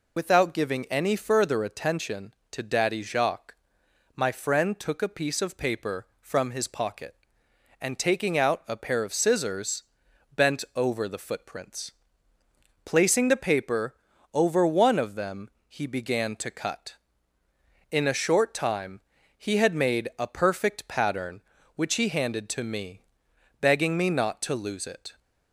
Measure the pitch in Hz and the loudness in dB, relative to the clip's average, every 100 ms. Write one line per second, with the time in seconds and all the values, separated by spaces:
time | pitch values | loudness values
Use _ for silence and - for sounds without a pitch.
0 | _ 170 - 180 180 160 143 131 127 135 | _ -8 4 6 6 0 0 -2 -2 0
1 | 180 208 - 220 185 120 104 - 156 165 | 0 -2 2 2 4 2 -2 -2 -2 -2
2 | - 101 98 _ _ - 113 117 110 110 | -6 -8 -10 _ _ -10 0 2 2 0
3 | 104 120 117 90 - _ _ _ _ _ | -4 0 0 -2 -14 _ _ _ _ _
4 | _ - 131 - - 143 180 208 - 147 | _ -2 -2 0 2 2 2 -2 -6 -4
5 | 202 - 151 - 190 - 135 113 107 95 | -4 -4 -6 -4 -6 -4 -4 -2 -4 -6
6 | - _ - 143 127 127 120 - 110 - | -10 _ -2 0 0 -4 -8 -4 -6 -6
7 | - _ _ _ _ _ _ _ 131 127 | -16 _ _ _ _ _ _ _ -10 -2
8 | 175 185 208 160 135 165 - 113 - 123 | 0 0 0 2 2 0 -6 -10 -2 -2
9 | 104 - 214 233 120 95 101 - _ _ | -2 0 2 2 0 -4 -6 -8 _ _
10 | _ _ _ - 139 139 - - 127 117 | _ _ _ 2 2 2 -6 -2 0 0
11 | 104 98 - 101 - 92 92 - - _ | -4 -6 -8 -8 -8 -16 -12 -12 -14 _
12 | _ _ _ _ _ _ _ _ - 160 | _ _ _ _ _ _ _ _ 2 4
13 | 190 - 247 269 185 143 - 117 117 _ | 4 4 2 0 2 0 2 -4 -4 _
14 | _ _ _ 143 170 170 175 160 247 202 | _ _ _ 0 2 4 2 4 4 4
15 | 110 104 101 98 104 _ _ - 139 127 | -2 -6 -8 -10 -14 _ _ -10 -6 -6
16 | 117 117 113 107 120 - 104 - - - | -2 -2 -2 -4 -10 -6 -8 -8 -16 -20
17 | _ _ _ _ _ _ _ _ _ 151 | _ _ _ _ _ _ _ _ _ 0
18 | 143 127 - 170 226 - 123 104 95 95 | 0 0 2 4 2 -2 -2 -2 -8 -16
19 | _ _ _ _ - 208 220 160 131 117 | _ _ _ _ -2 2 2 4 2 2
20 | 117 - 120 - 180 175 208 202 - - | -2 -8 -8 2 2 2 -2 -2 -6 0
21 | 107 95 90 90 _ _ _ - 160 - | 2 0 -8 -12 _ _ _ -6 -2 0
22 | 226 156 123 113 107 - 117 107 95 90 | 0 0 -2 -4 -6 -8 -6 -6 -8 -14
23 | _ _ _ _ _ _ 139 143 160 165 | _ _ _ _ _ _ 2 4 2 0
24 | 185 156 110 - - 127 104 95 92 - | 0 0 -2 -4 -6 -4 -4 -8 -10 -12
25 | - - _ _ _ | -18 -20 _ _ _